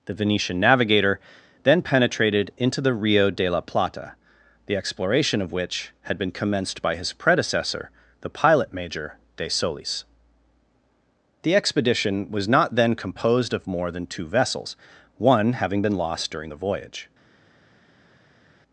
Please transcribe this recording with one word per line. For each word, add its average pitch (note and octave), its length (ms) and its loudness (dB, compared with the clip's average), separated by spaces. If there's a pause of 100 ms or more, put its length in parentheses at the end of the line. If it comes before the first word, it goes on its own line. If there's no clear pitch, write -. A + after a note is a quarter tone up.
The G#2 80 -6
Venetian G2+ 460 0
navigator G#2 600 4 (440)
then D#3+ 180 6
penetrated A2 720 2
into B2+ 240 -2
the C3 140 0
Rio G2+ 360 4
de F2+ 200 0
la E2+ 100 0
Plata, - 540 -4 (520)
the G2+ 100 -2
exploration G#2 680 -2
of E2 100 -6
which F2 380 -6 (140)
had F2+ 140 -4
been F#2+ 140 -4
commenced G2+ 480 -2
by E2 160 -2
his F2 160 -8
predecessor - 800 -2 (320)
the G#2 80 -10
Pilot D3 420 2
major D#2+ 460 -8 (180)
de D#2+ 140 -6
Solis. - 540 -4 (1400)
The E3+ 140 0
expedition A2 760 0
was G2+ 180 -4
not C#3 280 2
then A#2 180 4
composed A2+ 600 -2
of G2 120 -6
more F2 240 -4
than F2 160 -8
two E2+ 220 -10
vessels, G2+ 480 -2 (400)
one A#2 380 4
having G2+ 280 -2
been G#2 140 0
lost E2 340 -4
during D#2 200 -10
the D2+ 80 -10
voyage. F2+ 540 -6 (1600)